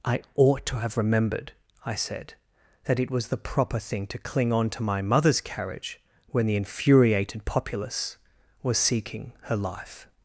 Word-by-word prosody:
I 125 -1 0
ought 135 -1 +5
to 125 - -2
have 115 0 -4
remembered, 110 0 +1 0.3
I - - -4
said, - - -5 0.5
that 130 -1 +1
it 130 +1 -1
was 125 -3 -2
the - - -2
proper 125 -4 -1
thing 100 -1 -6
to 125 - -8
cling 120 -4 -1
on 115 0 +2
to 115 - -6
my 100 -2 -1
mother's 145 +10 +4
carriage - - -8 0.3
when 115 -2 +1
the 105 -1 +1
infuriated 110 -1 +4
populace - - -3 0.5
was 120 -3 +2
seeking 115 +1 +1
her 115 - -2
life. 95 -3 -8
115 Hz, 165 wpm, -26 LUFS, 105-125 Hz, 0.5 s, ought